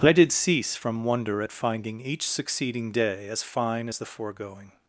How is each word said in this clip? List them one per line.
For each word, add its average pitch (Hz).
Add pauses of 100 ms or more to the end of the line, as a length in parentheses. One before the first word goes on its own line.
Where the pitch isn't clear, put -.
I 156
did 160
cease -
from 113
wonder 110
at 107
finding 110
each 131
succeeding 120
day 104
as 110
fine 117
as 113
the 113
foregoing. 101 (160)